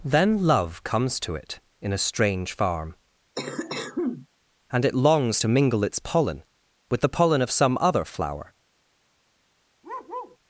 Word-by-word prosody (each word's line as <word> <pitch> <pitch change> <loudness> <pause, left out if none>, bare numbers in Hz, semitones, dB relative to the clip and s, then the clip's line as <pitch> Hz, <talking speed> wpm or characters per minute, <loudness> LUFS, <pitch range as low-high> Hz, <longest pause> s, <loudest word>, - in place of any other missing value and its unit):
Then 180 +7 +3
love 85 - +1
comes 125 +3 0
to 85 - -5
it - - -10 0.2
in 100 -1 -5
a - - -1
strange 95 -3 0
farm, 80 -3 -3 1.8
and 125 +1 +1
it 140 - +2
longs 130 -4 +4
to 110 - +3
mingle 120 -4 +3
its - - -1
pollen - - -1 0.5
with 125 - 0
the 145 - +2
pollen 160 -3 +3
of 125 - -1
some 130 -3 +4
other 180 +2 +2
flower. - - -8
125 Hz, 130 wpm, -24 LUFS, 100-145 Hz, 1.8 s, longs